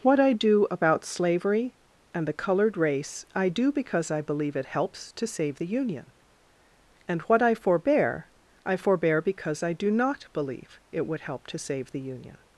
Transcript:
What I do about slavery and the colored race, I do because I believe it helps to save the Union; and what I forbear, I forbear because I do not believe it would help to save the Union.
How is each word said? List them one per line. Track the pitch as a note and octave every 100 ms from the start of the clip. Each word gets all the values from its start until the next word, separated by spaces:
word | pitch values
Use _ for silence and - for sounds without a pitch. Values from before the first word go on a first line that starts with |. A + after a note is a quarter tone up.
What | B3+ C#4
I | C4+
do | A3+ A3 G#3 G3+
about | F3+ D#3+ D#3+
slavery | - - F3 F3 G3 G#3 B3 _ _ _ _
and | F3 D3+
the |
colored | D3+ - F#3+ G#3+
race, | G3 D#3 C#3 D3 - -
I | F#3+ F#3+
do | E3+ C4+
because | C#4+ B3+ F3 D#3+
I | D3+
believe | D3+ D3 D3
it | C#3
helps | C3 D3 F3+ - -
to | - A3+
save | - D3+ C#3
the | E3+
Union; | A#3 B3+ C#3+ - _ _ _ _ _ _ _ _ _
and | - E3+
what | - A3+
I | A#3+
forbear, | A3+ G3+ F3 C4+ C#4+ C3 C3+ - _ _ _
I | - F#3
forbear | G#3 F#3 E3 D#3
because | F3+ F#3+ E3 D3+
I | E3+
do | E3+ G3+
not | A3 B3+ C#4+ -
believe | - C#3 B2 - - _
it | -
would | B2+ D#3+
help | - C3 -
to | -
save | - C#3 B2+
the | C#3+
Union. | C3 B2+ C3 C#3 _